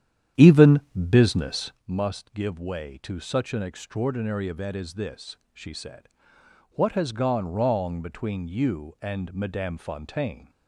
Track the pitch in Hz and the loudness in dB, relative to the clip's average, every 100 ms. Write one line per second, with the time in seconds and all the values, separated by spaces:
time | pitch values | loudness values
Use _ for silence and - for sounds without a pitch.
0 | _ _ _ - 165 147 151 143 - 95 | _ _ _ 10 10 12 8 8 0 -6
1 | 87 123 117 92 69 - - _ - 92 | 2 6 6 2 -4 -10 -12 _ -10 -6
2 | 101 - - - 101 85 87 87 76 67 | -6 -8 -14 -8 -8 -8 -10 -10 -12 -16
3 | - 92 - 131 - 113 92 - - 107 | -12 -12 -4 -6 -4 -6 -8 -10 -12 -6
4 | 127 127 110 104 95 82 98 98 85 92 | -6 -4 -6 -6 -6 -8 -8 -8 -10 -10
5 | 95 67 - - _ - - 78 - - | -10 -12 -20 -20 _ -18 -16 -14 -16 -20
6 | _ _ _ _ - _ _ - 202 190 | _ _ _ _ -20 _ _ -4 -2 -2
7 | 151 110 127 120 90 95 127 107 90 85 | -4 -4 -2 -2 -4 -2 0 -2 -4 -8
8 | 85 - 110 98 85 98 139 85 76 - | -10 -8 -8 -6 -8 -4 -4 -4 -10 -12
9 | 101 98 87 92 101 98 95 82 - 76 | -8 -6 -8 -6 -6 -6 -8 -8 -10 -12
10 | 78 - 135 71 69 _ | -10 -8 -8 -10 -20 _